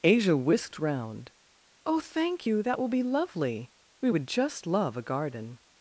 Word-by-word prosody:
Asia 190 -1 +7
whisked 150 - +2
round. 125 -8 -4 0.5
"Oh, 320 0 +2
thank 330 -1 -2
you. 215 -2 +2
That 250 +2 0
will 255 - 0
be 255 +1 +1
lovely. 160 - -2 0.3
We 255 - +2
would 160 - +2
just 260 - -1
love 185 - +1
a 125 - -5
garden." 125 -2 -5
185 Hz, 165 wpm, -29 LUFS, -, 0.5 s, Asia